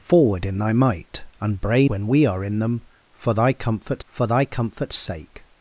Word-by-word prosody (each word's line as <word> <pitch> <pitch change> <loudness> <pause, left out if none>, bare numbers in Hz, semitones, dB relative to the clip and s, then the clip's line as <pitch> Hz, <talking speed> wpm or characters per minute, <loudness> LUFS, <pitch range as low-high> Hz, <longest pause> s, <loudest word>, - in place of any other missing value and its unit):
Forward 115 - +3
in 95 0 -5
thy 110 +2 -1
might, 120 -7 0
and 105 -2 -4
bray 120 +7 +3
when 100 -5 -4
we 140 +7 +4
are 95 -7 -2
in 105 +2 -4
them, 115 +1 -2 0.3
for 115 - -2
thy 115 +4 +3
comfort's 115 -5 -5
for 120 - -3
thy 120 +4 +2
comfort's 120 -5 -2
sake!' - - +2
115 Hz, 195 wpm, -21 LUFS, 100-125 Hz, 0.3 s, we